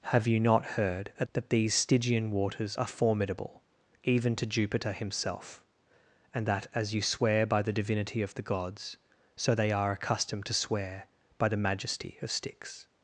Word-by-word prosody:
Have 120 Hz, -2 st, +3 dB
you 115 Hz, -1 st, +4 dB
not 115 Hz, 0 st, +5 dB
heard, 100 Hz, -3 st, -2 dB
at -, -, -1 dB
that -, -, -3 dB
these 110 Hz, -2 st, +3 dB
Stygian 120 Hz, -4 st, +3 dB
waters 100 Hz, +1 st, -2 dB
are -, -, -1 dB
formidable, 105 Hz, -5 st, -1 dB, 0.4 s
even 120 Hz, -2 st, +3 dB
to 120 Hz, -, -2 dB
Jupiter 105 Hz, -1 st, 0 dB
himself, 100 Hz, +1 st, -5 dB, 0.7 s
and 110 Hz, -, -3 dB
that 100 Hz, -2 st, 0 dB
as 110 Hz, -2 st, -1 dB
you 105 Hz, -, 0 dB
swear 110 Hz, +1 st, +3 dB
by 105 Hz, -1 st, +3 dB
the 110 Hz, +1 st, -1 dB
divinity 105 Hz, 0 st, -1 dB
of 100 Hz, -1 st, -5 dB
the -, -, -7 dB
Gods, 95 Hz, +1 st, -5 dB, 0.4 s
so 125 Hz, -, +3 dB
they 110 Hz, -2 st, +2 dB
are 100 Hz, -1 st, +1 dB
accustomed 100 Hz, +1 st, -2 dB
to -, -, -3 dB
swear 95 Hz, -2 st, -1 dB, 0.3 s
by 110 Hz, -, +3 dB
the 110 Hz, -1 st, -1 dB
majesty 95 Hz, -1 st, -2 dB
of -, -, -6 dB
Styx? -, -, -6 dB
105 Hz, 170 wpm, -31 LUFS, 100-110 Hz, 0.7 s, not